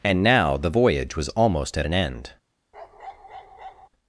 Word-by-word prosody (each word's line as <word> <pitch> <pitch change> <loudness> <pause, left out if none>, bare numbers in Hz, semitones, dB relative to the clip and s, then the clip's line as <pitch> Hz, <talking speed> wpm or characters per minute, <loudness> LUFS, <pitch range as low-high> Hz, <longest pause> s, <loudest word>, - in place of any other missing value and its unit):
And 95 -2 +1
now 115 - +4
the 80 +4 -4
voyage 75 - 0
was - - -4
almost 95 - -1
at 75 -1 -2
an 75 +4 -4
end. 65 -10 -4
85 Hz, 130 wpm, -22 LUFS, 70-110 Hz, -, now